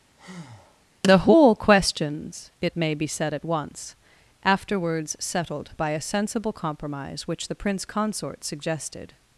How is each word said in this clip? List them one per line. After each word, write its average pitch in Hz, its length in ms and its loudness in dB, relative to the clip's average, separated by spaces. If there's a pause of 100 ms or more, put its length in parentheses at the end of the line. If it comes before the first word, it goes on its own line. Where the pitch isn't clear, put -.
(1040)
The 190 140 8
whole 277 360 8
questions, 170 920 0 (140)
it 170 160 -2
may 156 160 0
be 151 140 -4
said 151 260 -4
at 143 100 -8
once, 160 500 -6 (480)
afterwards 170 760 -2
settled 147 560 -6
by 156 140 -2
a 151 100 -2
sensible 208 540 -4
compromise 151 720 -8
which - 220 -6
the 165 60 -6
Prince 196 280 -4
Consort 208 600 -6
suggested. - 680 -8 (260)